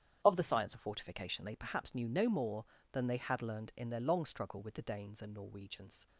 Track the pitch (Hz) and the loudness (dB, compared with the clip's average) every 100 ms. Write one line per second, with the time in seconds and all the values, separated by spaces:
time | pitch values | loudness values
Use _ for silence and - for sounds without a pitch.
0 | _ _ 202 175 165 117 101 - 104 104 | _ _ 6 8 4 4 2 -4 -4 -6
1 | - - 90 - 101 113 - - - 127 | -8 -8 -6 -4 -6 -6 -4 -2 -2 -2
2 | 117 143 240 190 117 104 - - _ 135 | 0 2 4 4 0 -2 -8 -20 _ 0
3 | 123 123 - 127 113 110 110 - 120 117 | 2 0 0 0 0 -4 -6 -6 -4 -2
4 | 127 180 156 - 101 101 107 - - 104 | 2 2 2 -2 -4 -4 -6 -8 -6 -6
5 | 101 104 104 104 101 101 98 - 98 - | -6 -8 -8 -8 -10 -10 -10 -10 -4 -6
6 | - | -6